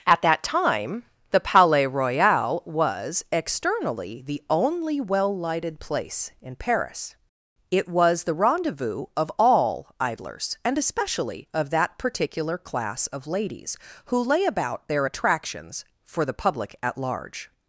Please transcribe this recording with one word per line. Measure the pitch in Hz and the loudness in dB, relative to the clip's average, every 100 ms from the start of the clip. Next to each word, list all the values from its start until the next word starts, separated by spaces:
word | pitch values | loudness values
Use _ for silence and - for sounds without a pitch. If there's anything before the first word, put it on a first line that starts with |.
At | - 170 | 4 4
that | 170 156 | 6 2
time, | - 330 339 110 107 226 _ _ _ | 2 0 2 0 -4 -8 _ _ _
the | - | 0
Palais | - 190 175 147 135 | 6 8 8 6 2
Royal | 135 131 131 202 151 113 160 | 0 0 4 4 4 2 -2
was | - 156 151 95 117 180 - | -4 0 0 0 -4 -6 -2
externally | 170 160 - 339 453 226 113 90 117 | -2 -2 -2 -2 -2 -2 -4 -8 -10
the | 131 143 - | -8 -8 0
only | 160 247 349 320 285 | 2 2 0 -2 -4
well | 202 196 202 | 0 2 2
lighted | 196 165 165 165 156 | 0 -4 -4 -4 -10
place | - 143 80 - - _ | -4 -4 -2 -8 -8 _
in | 131 | -16
Paris. | 127 - 226 - - - _ _ _ _ _ _ | -8 -2 0 -2 -8 -14 _ _ _ _ _ _
It | 185 185 | -2 0
was | 170 170 170 | 4 4 4
the | - | -2
rendezvous | 156 214 339 330 143 117 104 - | 2 2 2 -2 -2 -4 -4 -6
of | - 160 - | -4 -2 2
all | 233 233 120 71 - _ | 4 6 2 -2 -12 _
idlers, | 127 113 67 50 - - | -4 -4 -10 -8 -8 -4
and | 233 277 | -2 0
especially | 285 - 403 - 123 85 - | -2 -2 -4 -2 -4 -6 -6
of | 160 143 | -4 0
that | 160 175 - | 0 0 -2
particular | 247 - 160 - 156 175 | -6 -2 -4 -2 -4 -4
class | - 135 110 113 - | -6 -4 -4 -4 -6
of | 143 151 | -6 -6
ladies | 185 208 120 - - - - - | -6 -6 -8 -10 -10 -14 -20 -2
who | 247 | -2
lay | 240 311 | 2 2
about | - 180 127 117 - | 2 0 -4 -6 -2
their | 147 | 0
attractions | 135 - 220 160 - 82 82 - - _ | 0 0 2 2 -2 -12 -12 -14 -14 _
for | _ - | _ -4
the | 139 | -2
public | - - 147 101 - | 0 0 0 -8 -4
at | 123 - | -6 -4
large. | 131 101 - - - _ | -6 -6 -8 -14 -16 _